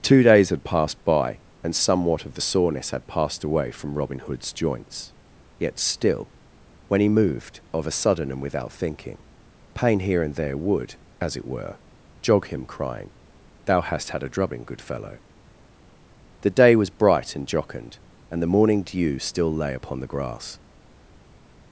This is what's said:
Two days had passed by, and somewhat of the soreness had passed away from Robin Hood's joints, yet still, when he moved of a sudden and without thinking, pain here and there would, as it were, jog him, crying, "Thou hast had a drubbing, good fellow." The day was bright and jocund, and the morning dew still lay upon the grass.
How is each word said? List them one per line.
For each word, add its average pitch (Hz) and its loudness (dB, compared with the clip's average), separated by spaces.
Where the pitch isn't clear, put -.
Two 135 6
days 107 8
had 76 -4
passed 78 -2
by, 71 0
and 82 -4
somewhat 87 0
of 64 -14
the 73 -10
soreness 82 -2
had - -8
passed - -4
away 76 -2
from 73 -10
Robin 69 -4
Hood's - -10
joints, - -6
yet - -4
still, - -2
when 101 2
he 104 4
moved 101 0
of 80 -4
a 78 -6
sudden 82 0
and 67 -8
without 69 -6
thinking, - -8
pain 113 2
here 95 0
and 73 -4
there 71 -4
would, 80 -2
as 82 -4
it 67 -10
were, 55 -10
jog 104 4
him, 67 -8
crying, 57 -8
"Thou 92 4
hast - -6
had 67 -6
a 67 -6
drubbing, 65 -4
good 58 -12
fellow." 53 -12
The 104 2
day 120 8
was 101 2
bright 92 2
and 71 -8
jocund, 65 -6
and 85 -4
the 85 0
morning 104 4
dew 82 -2
still 82 -2
lay 73 -4
upon 65 -8
the 65 -10
grass. 64 -8